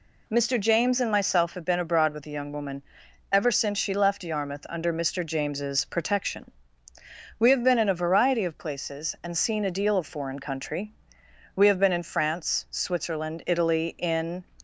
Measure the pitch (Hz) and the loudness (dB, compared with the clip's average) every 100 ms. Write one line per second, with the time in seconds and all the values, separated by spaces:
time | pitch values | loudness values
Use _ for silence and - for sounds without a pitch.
0 | _ _ _ 220 226 240 202 220 247 247 | _ _ _ 0 2 0 2 4 2 2
1 | 233 208 196 180 170 180 165 180 165 165 | 2 2 2 2 2 -2 -2 -2 2 2
2 | 156 151 151 147 147 147 143 139 - - | 2 0 -8 -6 -6 -6 -6 -8 -10 -20
3 | - - _ 196 233 - 214 202 - 196 | -20 -20 _ 2 2 0 -2 -2 -2 2
4 | 202 196 170 156 143 143 - 165 170 165 | 2 0 -4 -4 -2 -6 -6 -4 -2 0
5 | 170 - 165 160 147 143 143 139 - - | -2 -4 -2 -2 -2 -2 -4 -4 -2 -4
6 | - 202 - - - _ _ _ - - | 0 -2 -2 -10 -14 _ _ _ -20 -20
7 | - - - - 240 269 240 247 208 170 | -20 -20 -20 2 4 6 4 4 2 2
8 | 175 190 262 247 185 - 160 139 - 143 | 4 4 4 2 -2 -4 -6 -6 -8 -8
9 | 160 - 175 170 - 214 202 180 202 202 | -8 -8 -6 -4 -2 0 -2 0 0 0
10 | 156 151 135 135 - 135 - 160 214 - | -2 -6 -4 -6 -6 -6 -4 -6 -6 -14
11 | _ _ _ - - - 202 185 190 175 | _ _ _ -20 -10 4 4 6 2 2
12 | 170 170 151 170 - - - - - 175 | -2 0 0 -2 -4 -6 -6 -8 -2 -2
13 | - 156 156 160 - 170 165 160 165 - | -2 -4 -4 -4 -2 0 2 2 0 -4
14 | 170 160 165 180 - - | -2 0 -2 -6 -10 -20